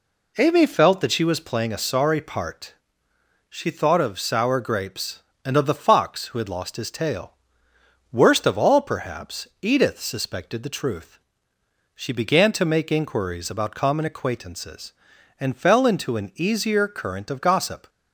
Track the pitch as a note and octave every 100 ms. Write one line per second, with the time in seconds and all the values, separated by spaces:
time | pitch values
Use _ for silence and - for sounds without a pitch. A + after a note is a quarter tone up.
0 | _ _ _ - D4+ E4+ D#4 - D#3+ F#3+
1 | C3+ - E3 D#3 - A#2 A2+ G2+ - B2+
2 | D3 D#3 - - E2 - - _ _ _
3 | _ _ _ _ _ - E3+ - D3+ F3
4 | C3 F2+ - A#2 A#2+ C3 A#2 G#2+ F#2+ -
5 | - - _ _ C#3 C#3 C#3+ C#3+ - G3
6 | F2 - - A#2+ G2+ F2+ F2 - A2 -
7 | D#3+ G2 - _ _ _ _ _ _ _
8 | _ A#2 F#3+ C#4+ C3 G2+ D3+ C#4+ - F#2+
9 | - D#2 - - - _ G#3+ C4+ B2+ -
10 | - A2 - G2 - A#2 C3 - C#3 F2
11 | - _ _ _ _ _ _ _ _ _
12 | - A#2 A2+ D3 G#3+ - F3 D#3+ D#3 D#3
13 | D3+ A2+ F#2 F2 E2+ A2 G#2+ - C#3 D3+
14 | D#3 - C3 A#2+ A#2+ A#2 - D#2 - _
15 | _ _ _ _ C3+ B2 F3 A3+ C4 F3
16 | - A2+ G2+ - F3+ D#3 - G#2 G2+ -
17 | G2 F#2 G#2 C3+ F3 F#3 - E2 _ _
18 | _